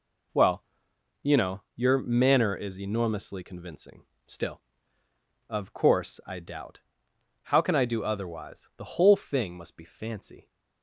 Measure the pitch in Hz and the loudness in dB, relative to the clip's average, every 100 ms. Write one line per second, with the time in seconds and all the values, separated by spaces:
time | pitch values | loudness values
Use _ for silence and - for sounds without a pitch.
0 | _ _ _ 147 101 90 _ _ _ _ | _ _ _ 4 4 2 _ _ _ _
1 | _ _ 143 143 92 98 _ - 123 135 | _ _ 2 2 2 -4 _ -2 0 0
2 | 117 120 131 135 110 98 101 95 98 110 | 0 2 4 4 2 0 -6 -8 -4 -2
3 | 117 104 - 95 87 87 85 80 - - | 0 -2 -6 -10 -10 -12 -12 -14 -16 -20
4 | _ _ - - 87 - _ _ _ _ | _ _ -18 -6 -6 -6 _ _ _ _
5 | _ _ _ _ _ 107 98 - 151 95 | _ _ _ _ _ -6 -6 2 4 4
6 | 87 - - 92 85 80 60 - _ _ | 0 -12 -10 -10 -10 -12 -12 -18 _ _
7 | _ _ _ _ - 151 170 156 123 113 | _ _ _ _ 2 2 4 2 2 0
8 | 98 104 92 82 76 - - _ 101 - | -2 -4 -4 -8 -12 -16 -20 _ -10 4
9 | 190 202 - 139 95 87 82 - 82 - | 6 6 2 -2 -2 -6 -14 -16 -20 -10
10 | 113 107 - - _ _ _ _ | -8 -8 -10 -18 _ _ _ _